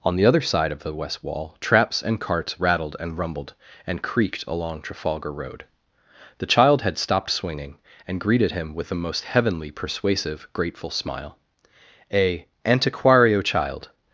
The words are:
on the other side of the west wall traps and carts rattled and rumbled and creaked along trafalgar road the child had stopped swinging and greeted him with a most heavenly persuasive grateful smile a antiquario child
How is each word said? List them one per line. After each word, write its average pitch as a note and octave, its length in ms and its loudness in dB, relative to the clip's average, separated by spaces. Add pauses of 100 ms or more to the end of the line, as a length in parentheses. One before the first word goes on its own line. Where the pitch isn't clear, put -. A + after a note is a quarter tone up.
on F2+ 120 0
the F#2+ 100 4
other C#3+ 160 6
side D#2 300 0
of C#2+ 100 -8
the D#2 140 -8
west D2+ 280 -8
wall D#2 360 -8
traps - 420 2
and G#2+ 200 -2
carts - 360 -4
rattled E2+ 440 0
and E2 160 -6
rumbled D#2+ 360 -6 (320)
and F2 160 -4
creaked - 460 -2
along E2 340 -4
trafalgar D#2 500 -4
road C#2 320 -10 (760)
the - 80 -4
child C3+ 360 6
had F2+ 160 -2
stopped - 340 -2
swinging D2 440 -6 (320)
and F#2 120 -4
greeted A2 320 4
him D#2 220 -6
with E2+ 160 -6
a F#2 60 -2
most E2+ 300 -4
heavenly F2+ 440 0
persuasive - 840 -4
grateful E2+ 360 -4
smile C#2 460 -8 (760)
a F#2 320 2 (200)
antiquario A#2+ 760 6
child C#2+ 460 -2 (240)